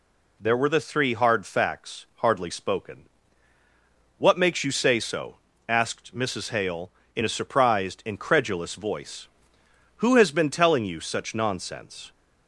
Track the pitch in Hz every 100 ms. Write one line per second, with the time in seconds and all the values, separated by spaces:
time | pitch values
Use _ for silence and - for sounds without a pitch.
0 | _ _ _ _ 107 120 147 151 - 151
1 | 135 110 120 113 90 127 95 78 - -
2 | - _ 117 101 87 - - 95 - 64
3 | 101 _ _ _ _ _ _ _ _ _
4 | _ _ 175 180 180 - 143 - 143 117
5 | - 82 62 - _ _ - 117 117 -
6 | - 120 127 110 - 113 95 85 90 _
7 | _ - 110 - 110 139 123 104 95 -
8 | 110 101 - 160 120 90 85 - 104 80
9 | 76 - - _ _ _ _ _ _ _
10 | 233 254 190 147 151 151 170 143 101 82
11 | - 107 - 110 110 90 - 65 55 -
12 | - _ _ _